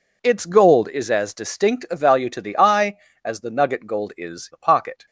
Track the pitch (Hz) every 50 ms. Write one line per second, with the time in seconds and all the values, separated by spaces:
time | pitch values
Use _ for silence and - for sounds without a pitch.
0 | _ _ _ _ - 240 233 - - 170 180 214 202 180 151 120 107 - - 139
1 | 117 107 117 104 104 104 - - 110 - - - 202 214 247 247 - _ 180 143
2 | 151 143 131 131 127 120 - 123 95 104 101 - 190 208 208 208 208 202 202 _
3 | _ _ _ _ _ 113 113 104 - 117 113 135 143 131 127 - - 107 113 104
4 | 104 101 - - 87 85 85 87 - - - _ - - 160 123 - 82 - _
5 | - _